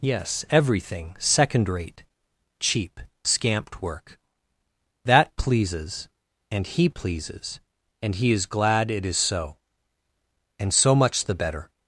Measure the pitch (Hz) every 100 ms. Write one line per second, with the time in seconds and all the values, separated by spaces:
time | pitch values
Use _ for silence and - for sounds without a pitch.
0 | 135 113 90 - - 151 143 101 - 87
1 | 82 - - - 139 123 95 90 82 -
2 | - _ _ _ _ _ - 120 90 -
3 | - _ - - 117 107 - - 87 78
4 | - - _ _ _ _ _ _ _ _
5 | 120 127 156 - 135 120 95 85 78 -
6 | - _ _ _ _ 104 92 - 175 -
7 | 95 82 - - - - _ _ _ _
8 | 110 95 123 107 92 107 107 110 113 107
9 | 95 85 - 92 78 - _ _ _ _
10 | _ _ _ _ _ _ 98 - 135 135
11 | 127 - - 90 82 78 - _